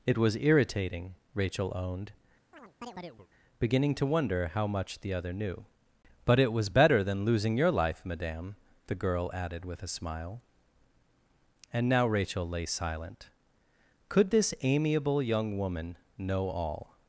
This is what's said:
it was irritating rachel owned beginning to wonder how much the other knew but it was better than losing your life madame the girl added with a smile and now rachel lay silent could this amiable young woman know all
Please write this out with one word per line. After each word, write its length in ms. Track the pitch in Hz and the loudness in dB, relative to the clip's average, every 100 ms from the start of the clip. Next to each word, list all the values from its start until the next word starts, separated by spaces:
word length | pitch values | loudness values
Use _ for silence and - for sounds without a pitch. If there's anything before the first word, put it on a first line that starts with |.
| - | 0
it 100 | 113 | 2
was 180 | 113 | 2
irritating 760 | 110 147 156 113 104 92 87 92 90 _ | 2 4 4 4 -2 -4 -6 -10 -16 _
rachel 360 | 101 95 - 95 | -2 -2 -2 -4
owned 360 | 92 92 92 104 - _ _ _ 330 220 _ 233 - 170 113 92 _ _ _ | -4 -6 -6 -10 -14 _ _ _ -20 -20 _ -12 -10 -14 -18 -20 _ _ _
beginning 360 | 117 131 143 135 | 2 4 2 2
to 100 | 139 | 2
wonder 440 | 160 123 90 82 | 2 2 0 0
how 180 | 104 104 | -2 -2
much 320 | 101 92 - | -2 -4 -8
the 140 | 98 | -6
other 180 | 92 87 | -4 -4
knew 320 | 92 107 - 101 _ _ _ - - - | -4 -6 -6 -14 _ _ _ -20 -6 4
but 140 | 123 | 6
it 120 | 127 | 6
was 180 | 113 101 | 2 2
better 360 | 123 156 120 | 6 8 6
than 220 | 98 98 104 | 2 0 2
losing 300 | 113 110 113 | 2 2 2
your 140 | 175 | 2
life 340 | 120 82 76 | 2 0 -2
madame 520 | 95 82 85 80 95 98 _ _ - | -8 -6 -6 -6 -10 -14 _ _ -10
the 80 | 92 | -4
girl 340 | 95 87 87 | -2 0 -2
added 320 | 92 87 85 90 | -4 -6 -8 -10
with 180 | 85 | -10
a 40 | 87 | -10
smile 540 | - 85 80 82 117 _ _ _ _ _ _ _ _ _ _ _ _ - | -8 -8 -6 -8 -12 _ _ _ _ _ _ _ _ _ _ _ _ -6
and 160 | 120 123 | -2 2
now 200 | 127 120 | 4 4
rachel 400 | 107 92 95 85 | 2 0 -2 -4
lay 180 | 87 85 | -4 -4
silent 640 | - 85 80 82 - - _ _ _ _ _ _ _ _ | -4 -4 -4 -10 -14 -20 _ _ _ _ _ _ _ _
could 240 | 190 196 | 2 4
this 200 | 220 208 - | 2 2 -2
amiable 580 | 135 143 156 151 143 143 | 0 2 2 0 0 0
young 360 | 123 110 110 101 | 2 0 0 -2
woman 380 | 95 85 85 87 _ - | -2 -4 -6 -12 _ -8
know 320 | 95 95 95 | -2 -2 -2
all 460 | 87 80 - - _ | -2 -4 -6 -12 _